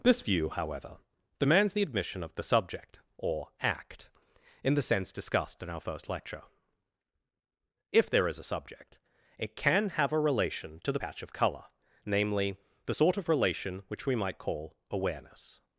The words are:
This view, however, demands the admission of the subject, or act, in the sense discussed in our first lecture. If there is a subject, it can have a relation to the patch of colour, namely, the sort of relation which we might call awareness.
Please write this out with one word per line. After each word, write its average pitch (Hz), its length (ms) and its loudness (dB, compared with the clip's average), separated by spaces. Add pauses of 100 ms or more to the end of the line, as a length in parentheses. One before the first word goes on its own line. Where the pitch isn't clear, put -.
This 247 180 6
view, 82 280 2
however, 73 480 -6 (400)
demands 185 380 4
the 208 80 2
admission 101 400 -2
of 80 100 -8
the - 80 -6
subject, - 580 0 (200)
or 82 300 -2 (100)
act, - 500 -4 (540)
in 135 100 2
the 143 80 2
sense 98 300 0
discussed - 500 -4
in 85 80 -8
our 85 100 -6
first 78 300 -8
lecture. 80 320 -6 (1500)
If - 180 4
there 95 180 4
is 78 120 -4
a 78 40 -10
subject, - 540 -8 (400)
it - 180 -8
can 190 340 2
have 143 220 0
a 156 80 2
relation 95 680 0
to 139 60 2
the 135 80 -2
patch 82 280 -6
of - 100 -14
colour, 80 320 2 (400)
namely, 101 520 2 (280)
the 113 80 -2
sort 160 260 4
of 180 120 -4
relation 98 580 0
which - 200 -6
we 127 100 2
might 95 220 -2
call 78 360 -6 (160)
awareness. - 720 -4 (180)